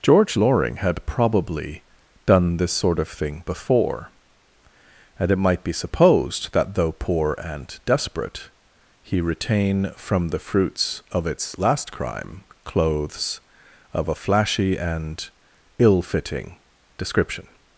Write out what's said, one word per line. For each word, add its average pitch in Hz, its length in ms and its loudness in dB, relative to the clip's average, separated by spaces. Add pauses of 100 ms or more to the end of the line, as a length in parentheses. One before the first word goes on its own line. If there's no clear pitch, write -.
George 196 340 6
Loring 98 420 2
had 90 280 -2
probably 85 760 0 (420)
done 87 320 6
this 87 140 0
sort 85 260 2
of 78 100 -2
thing 76 380 -8
before, 85 640 -2 (1080)
and 90 100 0
it 98 60 6
might 92 280 2
be 90 80 -2
supposed 87 840 2
that 92 200 0
though 82 180 0
poor 78 460 -2
and 76 480 -12
desperate, - 640 -4 (540)
he 92 180 0
retain 98 720 0
from 87 340 -2
the - 100 -2
fruits - 720 -2
of 85 160 -2
its - 320 -6
last 117 340 0
crime - 540 -10 (180)
clothes 76 760 -2 (520)
of - 140 -2
a 80 80 -2
flashy 98 600 0
and 80 540 -6 (480)
ill 101 220 6
fitting - 580 -6 (380)
description. - 500 -2 (300)